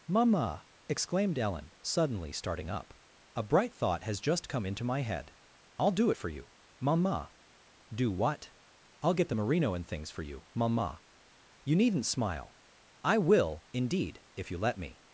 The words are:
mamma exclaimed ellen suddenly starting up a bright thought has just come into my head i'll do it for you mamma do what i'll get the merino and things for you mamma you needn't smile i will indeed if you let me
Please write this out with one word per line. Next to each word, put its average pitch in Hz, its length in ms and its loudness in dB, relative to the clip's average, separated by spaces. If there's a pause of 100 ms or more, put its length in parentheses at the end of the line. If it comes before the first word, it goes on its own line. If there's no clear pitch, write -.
mamma 175 580 2 (240)
exclaimed 180 480 0
ellen 90 440 -2
suddenly 110 500 -2
starting 85 380 -4
up 95 240 -6 (420)
a 117 80 -2
bright 185 300 2
thought 92 300 0
has 107 160 -4
just 165 300 -2
come 117 160 -2
into 98 180 -4
my 127 180 -2
head 98 320 -6 (440)
i'll 175 140 2
do 202 180 2
it 131 80 2
for 92 120 -6
you 73 200 -10 (300)
mamma 151 540 0 (600)
do 113 180 0
what 107 400 -2 (520)
i'll 170 100 4
get 170 160 2
the - 60 0
merino 110 400 2
and 87 140 -4
things 78 240 -8
for - 120 -8
you 71 220 -10 (100)
mamma 117 460 0 (600)
you 147 120 2
needn't 190 300 2
smile 87 500 -4 (500)
i 196 140 4
will 143 540 4
indeed 123 500 -2 (120)
if - 160 -8
you 87 60 -4
let 107 220 -2
me 67 220 -10 (120)